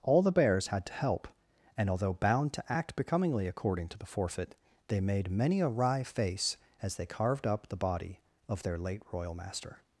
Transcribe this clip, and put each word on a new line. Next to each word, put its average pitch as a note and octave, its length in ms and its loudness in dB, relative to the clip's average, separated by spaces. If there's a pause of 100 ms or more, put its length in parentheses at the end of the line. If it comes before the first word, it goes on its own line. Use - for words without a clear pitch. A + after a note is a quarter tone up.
All D3 180 6
the F#3+ 100 4
bears A2 360 4
had G2 200 -2
to - 60 -10
help, - 340 0 (500)
and G2+ 120 2
although F#2+ 240 2
bound A#2+ 400 2
to - 180 -8
act D#3+ 240 -2
becomingly C#3+ 520 2
according F2+ 420 -2
to - 80 -14
the - 80 -10
forfeit, - 500 -4 (320)
they G#2 120 2
made G2 300 2
many C3 300 2
a F3 80 2
wry B2+ 360 0
face - 540 -2 (240)
as G2 140 -4
they F2 100 -6
carved B2 400 0
up G#2+ 220 0
the - 80 -8
body F2+ 460 -4 (280)
of G2 140 -4
their F2 140 -2
late F#2 340 -6
royal F2 240 -4
master. - 460 -12 (180)